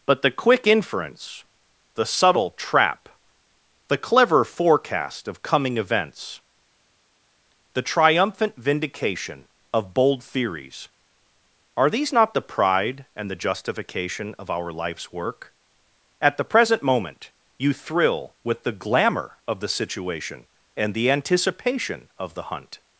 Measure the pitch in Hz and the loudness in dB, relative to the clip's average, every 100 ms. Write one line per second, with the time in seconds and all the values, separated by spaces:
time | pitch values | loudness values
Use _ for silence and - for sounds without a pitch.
0 | - 139 135 - 233 247 208 220 - 98 | 0 2 2 2 2 4 4 2 2 -6
1 | 78 - - - _ _ _ _ _ - | -8 -12 -18 -18 _ _ _ _ _ -4
2 | 107 - 185 143 92 - - 147 98 - | -4 4 4 4 -2 -8 0 2 2 0
3 | - _ _ _ _ _ _ _ _ 143 | -18 _ _ _ _ _ _ _ _ -4
4 | - 247 233 151 113 - 175 151 - 92 | 4 4 6 4 2 0 4 4 2 -6
5 | 71 - - 90 - 156 131 120 95 110 | -6 -10 -12 -12 0 0 2 -2 0 0
6 | 76 - - - _ _ _ _ _ _ | -2 -10 -18 -18 _ _ _ _ _ _
7 | _ _ _ _ _ _ _ 127 123 170 | _ _ _ _ _ _ _ -6 -2 4
8 | 160 160 202 - 214 - 120 147 147 - | 6 6 2 0 -4 -2 -2 0 -2 -4
9 | 120 90 - 69 67 _ _ 113 92 107 | -4 -4 -10 -14 _ _ _ -2 0 2
10 | 135 135 - 131 117 80 67 - - _ | 2 2 -4 -4 -4 -6 -12 -18 -18 _
11 | _ _ _ _ _ _ _ - 143 226 | _ _ _ _ _ _ _ 0 2 2
12 | 294 247 214 135 - - 98 95 107 135 | 0 2 2 0 -4 0 2 2 0 -6
13 | - - 104 92 98 92 - 107 101 101 | -16 -12 -8 -4 -4 -2 -6 -8 -8 -8
14 | 90 - 104 104 95 87 85 82 87 82 | -6 -8 -10 -10 -8 -6 -6 -6 -6 -8
15 | - 87 92 - - _ _ _ _ _ | -12 -8 -8 -10 -20 _ _ _ _ _
16 | _ _ 147 - 139 220 226 220 139 127 | _ _ 0 0 0 2 4 2 2 0
17 | 85 - - _ _ _ 139 131 - 165 | -2 -14 -20 _ _ _ -4 -4 -4 2
18 | 151 80 65 _ 120 117 127 101 104 123 | 2 0 -8 _ -4 -2 -4 -6 0 2
19 | 220 127 65 - - 101 101 - 104 - | 2 0 -8 -12 -8 -6 -6 -6 -6 -6
20 | 90 80 - 65 60 _ _ - 107 104 | -6 -6 -8 -14 -20 _ _ -4 -4 0
21 | 120 143 - 180 190 180 247 269 - 76 | 2 0 2 0 0 -2 -4 -4 -6 -8
22 | 62 _ 92 87 - 78 67 - _ | -12 _ -10 -8 -8 -10 -10 -20 _